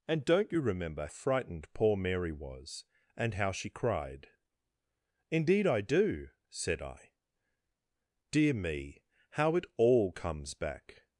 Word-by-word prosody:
"And 155 Hz, -3 st, -1 dB
don't 180 Hz, -, +4 dB
you 165 Hz, -1 st, +1 dB
remember 85 Hz, -, -3 dB
frightened 85 Hz, -, -3 dB
poor 110 Hz, -2 st, +3 dB
Mary 90 Hz, -3 st, -2 dB
was, 65 Hz, -3 st, -12 dB, 0.3 s
and 115 Hz, -1 st, -2 dB
how 95 Hz, 0 st, 0 dB
she -, -, -6 dB
cried?" 70 Hz, -1 st, -4 dB, 1.0 s
"Indeed 180 Hz, +6 st, +4 dB
I 150 Hz, -, +3 dB
do!" 75 Hz, -7 st, +1 dB, 0.2 s
said -, -, -3 dB
I. -, -, -13 dB, 1.2 s
"Dear 150 Hz, -1 st, +4 dB
me, 75 Hz, -8 st, -6 dB, 0.3 s
how 155 Hz, +3 st, +2 dB
it 180 Hz, -, 0 dB
all 115 Hz, -5 st, +6 dB
comes 75 Hz, -6 st, -7 dB
back!" -, -, -9 dB
100 Hz, 130 wpm, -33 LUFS, -, 1.2 s, all